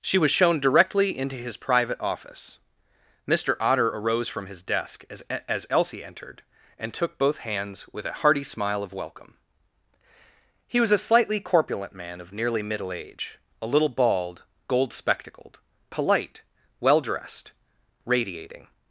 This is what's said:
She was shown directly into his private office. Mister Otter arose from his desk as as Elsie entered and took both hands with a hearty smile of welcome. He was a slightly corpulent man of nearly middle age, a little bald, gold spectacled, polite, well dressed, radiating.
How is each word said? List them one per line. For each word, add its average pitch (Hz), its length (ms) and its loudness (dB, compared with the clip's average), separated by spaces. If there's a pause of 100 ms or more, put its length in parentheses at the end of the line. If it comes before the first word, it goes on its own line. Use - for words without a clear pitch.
She - 160 0
was 156 140 4
shown 170 280 4
directly 180 580 4
into 135 180 -4
his 120 220 -8
private 123 420 0
office. - 600 -6 (680)
Mister 135 340 0
Otter 120 260 2
arose 113 400 -2
from 98 200 -8
his 92 160 -14
desk - 480 -4
as 104 100 -12
as - 480 -6
Elsie 131 340 0
entered 95 380 -16 (380)
and 113 120 -6
took - 280 -4
both 139 300 0
hands 101 440 -6
with 101 120 -8
a 85 140 -6
hearty 147 240 2
smile 101 380 -2
of 95 120 -8
welcome. 87 420 -10 (1300)
He 240 140 2
was 208 100 4
a 202 160 2
slightly 226 320 4
corpulent 131 540 0
man 87 260 -10
of 90 140 -12
nearly 113 300 0
middle 104 280 -4
age, - 460 -10 (240)
a 113 60 -4
little 147 220 4
bald, 95 540 0 (240)
gold 131 240 2
spectacled, - 680 -4 (320)
polite, 151 500 0 (380)
well 143 220 6
dressed, - 500 -8 (520)
radiating. 90 680 -4 (180)